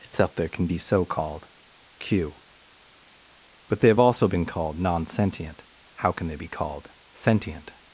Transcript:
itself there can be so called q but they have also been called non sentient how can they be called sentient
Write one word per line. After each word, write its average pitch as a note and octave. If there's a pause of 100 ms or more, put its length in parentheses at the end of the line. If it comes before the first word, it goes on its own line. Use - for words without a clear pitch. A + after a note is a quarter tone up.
itself -
there E2
can F2+
be E2+
so F#2
called D#2 (520)
q E2+ (1300)
but -
they B2
have A2
also B2
been F#2
called D#2
non E2+
sentient F#2 (320)
how F2+
can F2
they D#2
be D#2+
called D2 (220)
sentient G2 (200)